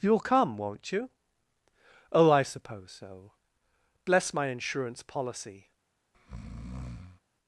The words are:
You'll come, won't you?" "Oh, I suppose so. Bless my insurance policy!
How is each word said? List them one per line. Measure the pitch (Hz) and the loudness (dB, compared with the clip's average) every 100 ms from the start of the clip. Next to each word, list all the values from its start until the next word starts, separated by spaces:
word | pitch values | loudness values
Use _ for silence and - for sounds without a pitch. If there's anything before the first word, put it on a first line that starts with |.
You'll | 196 220 | 4 2
come, | - 262 208 104 | 4 2 2 -2
won't | 104 104 - | -8 -8 -8
you?" | 190 254 _ _ _ _ _ _ _ _ _ _ | -8 -8 _ _ _ _ _ _ _ _ _ _
"Oh, | 170 160 | 6 8
I | 143 | 6
suppose | 131 120 - 107 92 | 2 -8 -14 -16 -16
so. | - 98 95 98 _ _ _ _ _ _ _ | -20 -18 -18 -20 _ _ _ _ _ _ _
Bless | - 180 - | 2 2 2
my | 156 139 | -4 -4
insurance | 123 - 143 123 123 | -4 -6 -6 -6 -8
policy! | - 147 127 - 113 98 _ _ _ _ _ _ _ 60 53 57 62 64 62 58 90 - _ _ | -10 -6 -6 -8 -14 -18 _ _ _ _ _ _ _ -16 -14 -14 -12 -12 -12 -14 -18 -20 _ _